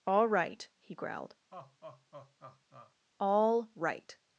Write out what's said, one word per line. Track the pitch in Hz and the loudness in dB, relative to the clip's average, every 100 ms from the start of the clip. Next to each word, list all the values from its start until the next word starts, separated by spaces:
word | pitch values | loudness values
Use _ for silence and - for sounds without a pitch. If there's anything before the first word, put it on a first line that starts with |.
| - | 4
"All | 196 226 | 4 4
right," | 202 165 - - _ | 4 0 -4 -16 _
he | - | -18
growled, | 180 - - - - _ 180 135 135 160 135 _ 147 135 _ 135 - _ 135 113 _ _ _ | -10 -8 -8 -10 -16 _ -18 -18 _ -20 -20 _ -20 -20 _ -20 -20 _ -20 -20 _ _ _
"all | 196 208 220 233 220 | 2 4 4 0 -2
right! | - 160 - - - _ | -4 -4 -4 -14 -20 _